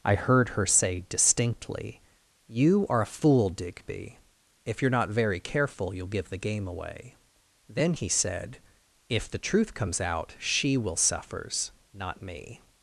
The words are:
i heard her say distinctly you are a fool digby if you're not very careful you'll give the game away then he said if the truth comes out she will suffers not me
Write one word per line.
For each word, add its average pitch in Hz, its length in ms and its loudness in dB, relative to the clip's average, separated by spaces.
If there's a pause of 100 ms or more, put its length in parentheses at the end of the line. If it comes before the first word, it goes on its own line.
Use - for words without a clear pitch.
i 101 120 4
heard 127 340 4
her 104 160 0
say 92 440 2
distinctly - 920 0 (460)
you 165 420 4
are 123 120 2
a 104 40 2
fool 127 440 4
digby 90 720 -10 (460)
if 113 160 -4
you're 135 100 2
not 120 180 2
very 107 300 0
careful 135 540 -2
you'll 92 140 -8
give 98 220 -4
the 95 80 -8
game 104 300 -4
away 82 480 -12 (540)
then 143 240 0
he 113 180 -2
said 95 500 -2 (500)
if 113 200 0
the 107 100 -6
truth - 360 2
comes 90 260 -2
out 85 380 -4
she - 380 0
will 98 200 -2
suffers - 760 -2 (220)
not 95 300 -8
me 90 380 -12 (220)